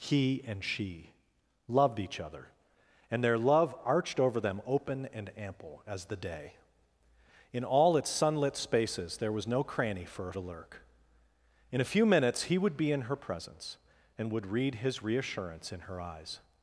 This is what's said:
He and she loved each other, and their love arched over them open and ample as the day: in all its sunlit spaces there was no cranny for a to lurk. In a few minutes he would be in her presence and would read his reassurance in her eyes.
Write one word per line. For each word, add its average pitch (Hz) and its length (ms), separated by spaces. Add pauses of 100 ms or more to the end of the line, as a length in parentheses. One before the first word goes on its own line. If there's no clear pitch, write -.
He 135 460
and 98 160
she 90 480 (560)
loved 123 320
each 92 200
other, 76 280 (640)
and 120 120
their 117 140
love 143 460
arched 156 360
over 127 200
them 101 260
open 135 480
and 101 240
ample 95 480
as 95 200
the 107 100
day: 82 400 (1000)
in 123 100
all 147 320
its 139 140
sunlit 151 460
spaces 110 600
there 110 140
was 107 140
no 123 180
cranny 104 420
for 92 220
a 90 60
to 95 80
lurk. 87 440 (840)
In 127 80
a 131 140
few 214 120
minutes 151 460
he 175 60
would 185 180
be 147 160
in 143 120
her 123 120
presence - 640 (400)
and 113 160
would 107 140
read 127 280
his 123 260
reassurance 104 720
in 92 80
her 90 220
eyes. 80 400 (220)